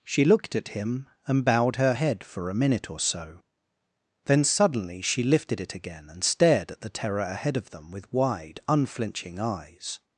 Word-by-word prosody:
She 140 - +2
looked 210 - +4
at 110 - -3
him, 120 +6 -5 0.2
and 135 -1 +1
bowed 120 0 +4
her 130 0 +3
head 135 -5 -1
for 90 -1 -8
a 95 - -6
minute 130 -2 +1
or - - -11
so. 80 0 -2 0.8
Then 145 +1 +5
suddenly 115 - +2
she 110 +6 +1
lifted 130 -4 +2
it 95 - -8
again 85 -5 -13
and 90 +4 -16
stared 165 - +4
at - - -15
the 110 - -9
terror 105 -2 -4
ahead 100 +9 -3
of 115 - -6
them 80 -1 -17
with 100 +1 -13
wide, 120 -12 -1
unflinching 115 - -2
eyes. 100 -9 -6
115 Hz, 185 wpm, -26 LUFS, 90-135 Hz, 0.8 s, Then